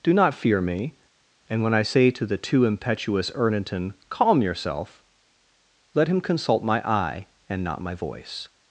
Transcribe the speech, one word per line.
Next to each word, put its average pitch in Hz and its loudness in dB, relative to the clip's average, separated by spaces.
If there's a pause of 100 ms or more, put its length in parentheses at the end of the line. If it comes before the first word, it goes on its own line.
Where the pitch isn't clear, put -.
Do 165 4
not 185 4
fear 104 2
me; 90 -4 (540)
and 113 0
when 113 2
I 110 4
say 127 4
to 120 -4
the 104 -2
too 127 2
impetuous 104 -2
Ernanton, 101 -2 (160)
'Calm 196 2
yourself,' 85 -4 (880)
let 156 2
him 180 2
consult 135 0
my 110 0
eye 98 -2 (220)
and 95 -4
not 85 -4
my 87 -8
voice." - -10 (200)